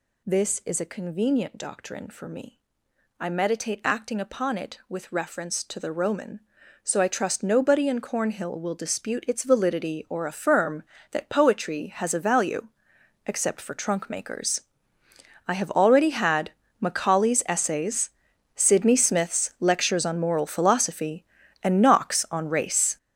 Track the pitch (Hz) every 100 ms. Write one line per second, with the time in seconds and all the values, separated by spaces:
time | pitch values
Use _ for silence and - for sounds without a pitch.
0 | _ _ - 190 202 - - 170 165 -
1 | 180 165 240 269 175 - - - - -
2 | - - - 160 - _ _ _ _ _
3 | _ _ 175 175 202 226 226 208 - 220
4 | - 214 196 - 262 202 - - _ 185
5 | - 175 165 - 175 - - - 160 160
6 | 185 196 - - _ _ - _ - 208
7 | 185 - 190 - 190 233 269 285 277 247
8 | - 233 220 190 175 165 170 165 165 -
9 | 220 240 - 240 254 247 185 165 165 156
10 | - 170 156 - - 277 160 156 - -
11 | _ - - 285 294 214 - 151 170 -
12 | 175 170 196 254 185 - - _ _ _
13 | _ _ - - 170 - - - - 196
14 | - 95 - - - - _ _ _ _
15 | _ - _ - - 185 175 170 202 262
16 | 311 254 175 156 156 _ _ _ 185 -
17 | 196 190 220 240 - 170 - 151 175 -
18 | - _ _ _ _ - - 196 220 247
19 | - 180 170 - - _ 175 180 - 180
20 | 170 165 170 165 151 - 180 247 - -
21 | 156 160 _ _ _ _ 190 185 254 -
22 | - - - 165 160 156 - - - -
23 | _